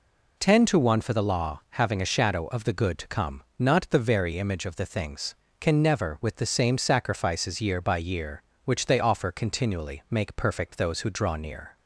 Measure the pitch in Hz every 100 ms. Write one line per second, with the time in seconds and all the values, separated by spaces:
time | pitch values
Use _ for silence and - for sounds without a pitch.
0 | _ _ _ _ - 220 233 180 120 110
1 | - 110 104 90 80 73 _ - 113 101
2 | 92 - 110 90 80 120 120 - 98 80
3 | - - 78 69 _ - 127 170 - 151
4 | 113 107 87 82 101 95 95 82 92 104
5 | 76 71 - - _ _ - 151 156 151
6 | 85 76 113 - - - 120 123 - 131
7 | - 101 101 85 - 85 104 90 87 87
8 | 85 87 76 71 _ _ - 123 - 127
9 | 117 104 92 - 110 - 120 90 73 71
10 | _ 113 101 - 110 - 87 - 90 82
11 | 113 92 95 78 78 - - _